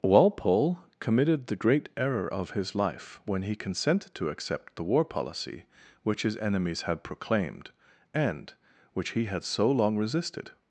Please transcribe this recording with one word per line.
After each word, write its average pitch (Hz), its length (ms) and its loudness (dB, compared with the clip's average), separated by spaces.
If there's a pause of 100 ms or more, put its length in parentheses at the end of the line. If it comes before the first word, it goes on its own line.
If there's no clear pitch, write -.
Walpole 123 760 6 (200)
committed 135 480 2
the 113 80 -2
great 127 400 2
error 123 320 -2
of 92 240 -4
his 95 220 -4
life - 520 -4
when 95 180 -2
he 104 120 -2
consented - 600 -2
to 82 140 -2
accept - 460 -8
the 85 80 -6
war 120 220 2
policy - 600 -8 (380)
which 107 200 -2
his 107 140 0
enemies 95 460 -2
had 82 200 -4
proclaimed, - 680 -4 (420)
and 107 400 -2 (400)
which - 180 -4
he 117 140 0
had 98 180 -4
so 113 280 2
long 110 260 2
resisted. 123 540 -4 (180)